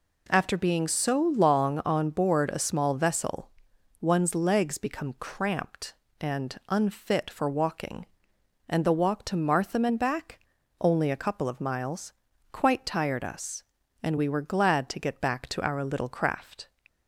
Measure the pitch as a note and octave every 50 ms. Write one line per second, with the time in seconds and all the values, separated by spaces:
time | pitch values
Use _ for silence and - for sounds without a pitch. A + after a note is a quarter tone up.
0 | _ _ _ _ _ - G3 F#3+ F#3 - G3+ F3 - F3 E3+ E3 D#3+ D#3+ - -
1 | - A#3+ B3+ C#4 D#4+ F4 D4+ A#3 F3 D3+ C#3+ C#3 C3+ C#3 C#3+ D#3 - - D#3+ D#3
2 | D#3 D#3 D3+ - F#3 F#3+ E3+ D3+ D3 - - D3+ - - - D3+ C#3+ C#3+ C#3 C3
3 | D#3+ E3+ D#3+ - - - - - - - _ - - _ _ _ _ _ _ _
4 | - D#3+ F3 F3+ F3 E3+ - E3 E3+ F3+ G3+ G#3+ F3+ D3 C#3+ - - C#3+ - -
5 | D3 C3+ C3 _ - - - - F#3+ G3+ F#3 - - - - _ - - - _
6 | _ _ _ _ - D3 C#3 C#3 C3+ B2+ - - _ - F#3+ G#3 G#3+ G3+ - -
7 | - - G#3 E3 - - - - D3+ C#3+ C#3 D3 D#3+ D#3+ - - - - - -
8 | - _ _ _ _ _ _ _ _ _ _ _ _ - E3+ E3 D#3 F3 E3 D#3+
9 | F3 F#3 G#3+ - - - G3 E3+ D#3 D3+ D3 F3 G3 - - A#3 A#3 A#3+ A#3 A3+
10 | B3 C4 C#4+ E4 - - - _ _ _ _ _ _ _ _ _ - F3 E3+ D#3+
11 | D#3 C#3+ C3+ C3+ - G#3 G3+ - C#3+ B2 B2 - C#3 C3+ C3 B2+ B2+ C3 D#3+ -
12 | - - _ _ _ _ _ _ _ _ - - - C4 B3+ - - - - F3
13 | D#3 C#3+ C3+ B2 - F2 - - - - - - _ _ _ _ _ _ _ _
14 | - E3 D#3 D3 D3 C#3+ C#3+ D3 D3 - F#3+ F#3+ G3+ F#3+ E3 C#3+ B2+ - - -
15 | - D3 C3 _ - C3+ B2 C3 - - - - - C#3+ C#3+ C#3 C#3 C#3 C#3 C3+
16 | B2 B2+ - - - C#3+ - - - - - - - _ _ _ _ _ _ _
17 | _